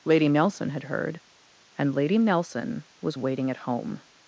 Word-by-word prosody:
Lady 160 -1 +6
Nelson 150 +1 +3
had 140 -2 -6
heard. 140 - -4 0.6
And 140 -1 +1
Lady 145 +9 +3
Nelson 215 0 +1 0.2
was 150 - -3
waiting 130 0 -2
at 125 - -7
home. 120 -2 -4
145 Hz, 155 wpm, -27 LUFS, 130-170 Hz, 0.6 s, Lady